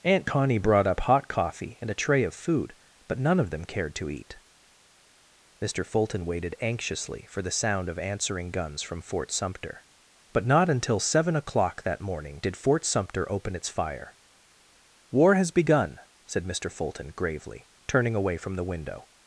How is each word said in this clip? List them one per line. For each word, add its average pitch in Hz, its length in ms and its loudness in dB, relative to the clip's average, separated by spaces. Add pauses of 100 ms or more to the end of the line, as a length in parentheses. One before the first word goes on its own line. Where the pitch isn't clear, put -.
Aunt 180 220 4
Connie 135 320 4
brought 101 300 6
up 92 140 2
hot 135 260 4
coffee - 520 -4
and 110 120 -6
a 104 40 -2
tray 139 280 2
of 82 100 0
food, 139 400 -2 (340)
but - 120 -4
none 165 200 4
of 101 120 0
them 78 140 -6
cared 78 300 -4
to 76 140 -4
eat. 67 280 -10 (1200)
Mister 101 240 -4
Fulton 107 400 -2
waited 87 380 -4
anxiously - 640 -6
for - 140 -8
the 90 100 -4
sound 95 380 -2
of 82 80 -6
answering 90 540 -6
guns 80 300 -6
from 85 200 -8
Fort - 280 -4
Sumter. - 560 -6 (460)
But 98 140 2
not 165 240 6
until 120 300 2
seven 160 360 2
o'clock 107 480 0
that 87 160 -2
morning 76 420 -6
did 92 140 -2
Fort 147 300 2
Sumter - 440 -2
open 98 260 -4
its - 120 -8
fire. 78 480 -6 (960)
"War 165 220 8
has 185 180 4
begun," 147 480 4 (260)
said 87 200 -4
Mister 87 240 -4
Fulton 71 440 -8
gravely, 76 540 -6 (180)
turning 120 300 0
away 95 220 0
from 95 160 -6
the 90 140 -4
window. 82 400 -8 (180)